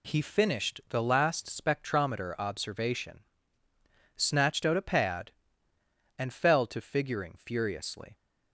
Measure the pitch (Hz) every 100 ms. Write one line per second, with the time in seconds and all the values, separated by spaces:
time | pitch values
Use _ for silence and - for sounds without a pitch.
0 | - 151 - - 214 113 - - _ 123
1 | 117 131 151 - - - - 147 - 151
2 | 143 104 90 - 101 101 - 101 117 123
3 | - 82 _ _ _ _ _ _ _ _
4 | _ - - 147 143 - 160 170 - 160
5 | 101 87 - _ _ _ _ _ _ _
6 | _ - 131 - 170 147 117 113 - 139
7 | 135 110 87 92 - 117 110 80 - -
8 | - - _ _ _